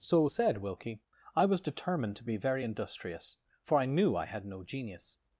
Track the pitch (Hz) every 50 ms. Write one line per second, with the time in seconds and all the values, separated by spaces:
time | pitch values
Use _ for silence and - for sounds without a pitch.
0 | - - 175 165 156 143 - - 240 220 127 101 98 101 92 - - 120 110 104
1 | _ _ _ _ _ - _ 160 185 196 196 175 - 151 - - - 185 185 160
2 | 117 104 101 - 117 117 113 104 - 135 131 131 131 113 107 117 104 - - -
3 | - 92 82 82 - - - _ _ _ _ _ _ - 160 143 131 131 139 165
4 | 208 170 104 85 78 - - 107 98 101 95 92 92 - - 135 127 107 92 87
5 | - - - _ _ _ _